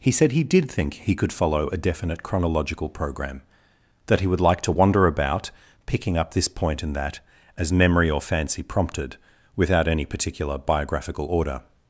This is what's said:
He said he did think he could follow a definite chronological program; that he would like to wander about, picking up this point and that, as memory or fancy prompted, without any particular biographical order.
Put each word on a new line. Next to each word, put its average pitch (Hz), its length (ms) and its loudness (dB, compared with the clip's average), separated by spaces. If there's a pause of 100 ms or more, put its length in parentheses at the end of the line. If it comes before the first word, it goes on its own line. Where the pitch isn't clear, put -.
He - 100 4
said 147 200 4
he 156 120 2
did 156 260 2
think 71 260 -4
he - 180 -2
could 85 180 0
follow 76 380 0
a - 80 -4
definite 82 460 -2
chronological 80 640 -2
program; 69 540 -8 (640)
that 92 160 2
he 95 40 0
would 90 140 2
like 87 220 4
to 90 100 0
wander 95 380 4
about, 73 420 -2 (380)
picking - 280 -2
up 80 160 -2
this - 160 0
point 78 360 -4
and 76 120 -6
that, 71 220 -6 (400)
as 82 140 -2
memory 87 360 6
or 73 140 0
fancy 80 400 -4
prompted, - 540 -4 (400)
without 85 320 2
any 80 180 0
particular 73 500 -6
biographical 73 760 -4
order. 76 320 -2 (280)